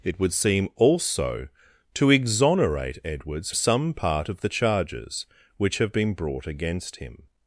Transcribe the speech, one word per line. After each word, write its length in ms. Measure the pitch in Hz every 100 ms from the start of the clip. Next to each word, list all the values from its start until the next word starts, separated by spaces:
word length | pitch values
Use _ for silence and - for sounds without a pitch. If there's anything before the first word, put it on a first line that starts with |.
It 160 | 95 87
would 140 | 92
seem 360 | - 107 98 98
also 720 | - 120 170 - - 64 58 67 _ _ _ _
to 160 | - 139
exonerate 920 | 139 120 107 139 185 107 71 65 -
Edwards 480 | 82 73 76 76 98
some 420 | - - 117 160
part 340 | 151 90 76 78
of 120 | 92
the 80 | 104
charges 800 | - 113 101 - 58 55 - - _ _ _
which 220 | 98 -
have 160 | 110
been 220 | 107 107
brought 320 | 98 80 65 82
against 500 | 73 82 90 - -
him. 280 | 64 - 71 _